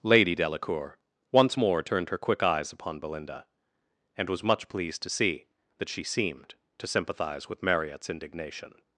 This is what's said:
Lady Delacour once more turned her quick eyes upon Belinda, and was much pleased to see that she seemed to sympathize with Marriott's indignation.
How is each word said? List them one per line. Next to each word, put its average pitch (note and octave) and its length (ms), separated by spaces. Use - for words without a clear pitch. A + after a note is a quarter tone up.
Lady G#2+ 300
Delacour D#2 640
once C3 280
more F#2+ 260
turned F2+ 240
her F2+ 100
quick - 240
eyes D#2+ 300
upon D#2 300
Belinda, D#2 420
and F#2 120
was F#2 120
much A2 280
pleased F2 340
to - 60
see F#2 380
that - 120
she - 140
seemed D#2+ 520
to - 100
sympathize D#2 640
with - 120
Marriott's D#2+ 480
indignation. D#2 680